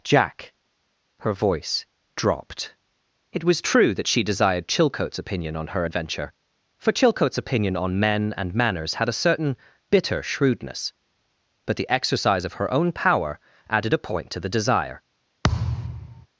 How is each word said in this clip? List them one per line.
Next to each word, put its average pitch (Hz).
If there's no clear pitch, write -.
"Jack!" -
Her 110
voice 95
dropped. -
It 165
was 170
true 196
that -
she -
desired 95
Chilcote's -
opinion 82
on 80
her 90
adventure, 82
for -
Chilcote's 220
opinion 104
on 92
men 107
and 92
manners 101
had 117
a 117
certain 156
bitter 85
shrewdness; -
but 107
the -
exercise 110
of 90
her -
own 165
power 90
added 107
a 160
point -
to 87
the 92
desire. 98